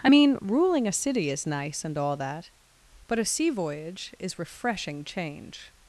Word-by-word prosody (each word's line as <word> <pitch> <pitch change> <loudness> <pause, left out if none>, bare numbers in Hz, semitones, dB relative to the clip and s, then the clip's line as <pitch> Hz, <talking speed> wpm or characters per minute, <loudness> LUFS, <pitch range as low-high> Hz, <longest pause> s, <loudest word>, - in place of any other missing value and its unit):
I 265 - +7
mean 280 -1 +9
ruling 275 - +3
a - - 0
city 225 - +1
is 140 +2 -3
nice 145 0 -4
and 155 -2 -5
all 145 0 0
that, 140 +5 -7 0.6
but 230 -1 0
a 225 - +1
sea 320 - +3
voyage 165 - -6
is 185 -2 -6
refreshing 170 -5 -4
change. 155 -2 -9
175 Hz, 175 wpm, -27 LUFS, 145-245 Hz, 0.6 s, mean